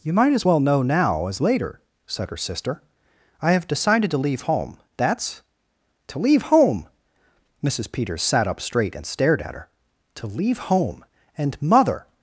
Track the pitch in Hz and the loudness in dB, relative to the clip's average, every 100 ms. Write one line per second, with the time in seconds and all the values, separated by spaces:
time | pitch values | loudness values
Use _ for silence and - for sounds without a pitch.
0 | 156 185 262 262 185 160 139 143 127 165 | 0 2 4 4 4 4 4 2 2 2
1 | 143 78 90 98 165 247 85 - _ _ | 2 0 -4 -2 0 0 -4 -8 _ _
2 | _ - 98 80 - 85 - 147 _ _ | _ -10 -8 -8 -8 -6 -6 -8 _ _
3 | _ _ _ _ 160 180 170 147 208 226 | _ _ _ _ 0 0 0 -2 2 2
4 | 208 147 147 131 - 147 82 - _ - | 2 0 -2 -2 -2 -4 -4 -12 _ -2
5 | 127 233 - - _ _ _ _ _ _ | -2 -2 -6 -12 _ _ _ _ _ _
6 | - 135 233 294 - 320 240 101 - _ | -14 -4 2 2 4 4 4 2 -8 _
7 | _ _ _ _ _ _ 147 - 110 - | _ _ _ _ _ _ -4 -4 -6 -6
8 | 104 82 - 127 98 90 - 123 101 76 | -4 -4 0 0 0 -4 -2 -2 -2 -6
9 | 73 - 139 131 67 65 - _ _ _ | -12 0 2 2 -2 -12 -16 _ _ _
10 | _ - 107 104 214 247 - 185 123 82 | _ -12 -10 -4 -4 -4 0 0 0 -6
11 | - _ _ - 143 - 151 233 185 85 | -20 _ _ -4 -4 -2 4 4 4 -2
12 | - _ | -10 _